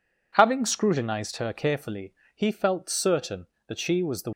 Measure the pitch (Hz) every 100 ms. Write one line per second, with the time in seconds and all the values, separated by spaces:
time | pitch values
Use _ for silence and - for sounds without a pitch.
0 | _ _ _ - 226 262 220 - 214 147
1 | 113 107 104 - 113 - 147 143 - 101
2 | 95 _ _ _ 214 208 196 185 - -
3 | 190 165 - 95 87 _ _ 110 - 175
4 | 175 113 -